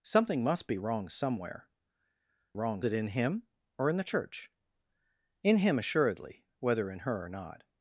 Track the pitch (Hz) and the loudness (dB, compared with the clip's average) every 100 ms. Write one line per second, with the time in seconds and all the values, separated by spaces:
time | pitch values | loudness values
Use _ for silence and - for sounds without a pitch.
0 | - 214 226 151 120 170 - 101 107 113 | 4 2 4 0 2 0 -2 -4 -2 -2
1 | 92 - 135 117 87 - - _ _ _ | -2 -2 0 -2 -6 -12 -16 _ _ _
2 | _ _ _ _ _ 101 113 101 107 110 | _ _ _ _ _ -4 -2 0 0 0
3 | 107 107 120 214 - _ _ - 139 180 | 0 0 0 -2 -8 _ _ -2 0 0
4 | 185 185 - - - _ _ _ _ _ | -2 -4 -4 -14 -16 _ _ _ _ _
5 | _ _ _ _ 196 214 196 135 - 160 | _ _ _ _ 4 6 4 2 2 2
6 | 131 92 - - _ _ 123 113 98 92 | 2 0 -10 -18 _ _ 0 2 0 -4
7 | 127 107 87 95 87 80 _ _ | -4 -4 -4 -8 -10 -14 _ _